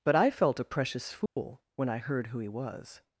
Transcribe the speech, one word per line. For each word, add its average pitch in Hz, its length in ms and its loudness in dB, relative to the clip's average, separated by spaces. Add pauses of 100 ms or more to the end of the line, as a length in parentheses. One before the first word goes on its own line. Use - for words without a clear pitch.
But 147 120 4
I 214 160 6
felt 151 280 4
a 123 60 -2
precious - 460 -4
fool - 500 -4 (140)
when 135 120 0
I 117 120 -2
heard 123 280 -2
who 120 120 -6
he 110 80 -6
was." 110 540 -10 (200)